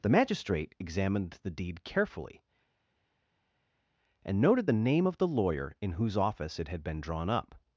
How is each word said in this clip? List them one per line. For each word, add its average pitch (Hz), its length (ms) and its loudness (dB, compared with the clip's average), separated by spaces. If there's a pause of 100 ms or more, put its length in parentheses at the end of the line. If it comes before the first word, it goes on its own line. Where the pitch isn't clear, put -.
The 101 80 2
magistrate 127 720 2
examined 95 600 -2
the 98 80 -6
deed 87 340 -8
carefully, - 580 -6 (1800)
and 98 180 -2
noted 202 280 4
the 135 80 2
name 135 340 4
of 185 120 -2
the 185 100 2
lawyer 87 540 0
in 95 120 -2
whose 104 220 -2
office 95 420 -2
it 80 120 -6
had 85 120 -6
been 78 200 -6
drawn 82 260 -4
up. 110 300 -4 (200)